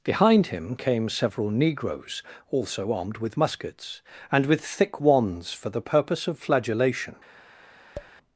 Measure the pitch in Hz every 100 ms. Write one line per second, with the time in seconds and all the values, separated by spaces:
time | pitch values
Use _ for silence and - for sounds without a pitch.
0 | - - 220 220 180 87 82 127 - 117
1 | 110 - 113 - 104 110 160 139 110 71
2 | - - - - _ 139 101 - 98 104
3 | 92 104 110 - - - - - - -
4 | _ - - 139 139 156 - - 196 -
5 | 147 135 107 87 87 - 110 117 - 151
6 | 139 170 - 156 - 135 117 110 131 120
7 | - - - - - - - - - -
8 | - - _